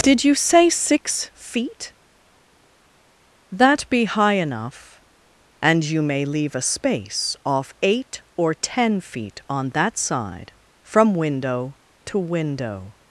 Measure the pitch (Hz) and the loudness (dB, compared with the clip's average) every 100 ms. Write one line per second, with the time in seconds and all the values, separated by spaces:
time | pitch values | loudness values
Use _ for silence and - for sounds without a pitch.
0 | 269 269 285 285 - 339 339 - - 294 | 4 4 4 4 6 6 6 2 0 0
1 | - - - - - 240 269 453 - _ | 0 -6 -8 -14 -8 -6 -6 -10 -18 _
2 | _ _ _ _ _ _ _ _ _ _ | _ _ _ _ _ _ _ _ _ _
3 | _ _ _ _ _ 190 262 294 - 247 | _ _ _ _ _ 2 2 2 -2 -2
4 | 220 220 208 202 160 117 117 - - - | -2 0 0 0 -2 -4 -10 -12 -20 -20
5 | _ _ _ _ _ _ 156 165 151 160 | _ _ _ _ _ _ 2 2 0 -2
6 | 151 139 143 151 147 131 - - 277 165 | -2 -2 -2 -4 -4 -4 -4 -4 -2 -4
7 | 95 - - - 139 135 135 - 196 233 | -6 -6 -6 -6 -2 -2 -4 -2 0 0
8 | - - _ - 165 156 - - 233 202 | -4 -16 _ -2 -2 -2 -4 0 0 0
9 | - 123 104 - - 139 131 151 190 - | -4 -10 -10 -14 -6 -4 -2 0 0 -2
10 | - 139 104 87 - _ _ _ - 214 | -4 -2 -4 -10 -16 _ _ _ 0 4
11 | 220 180 156 135 131 123 131 - _ _ | 4 2 0 -2 -2 -4 -6 -10 _ _
12 | - 202 170 170 156 139 120 98 95 - | -6 -4 -2 -2 -2 -4 -6 -8 -12 -20
13 | _ | _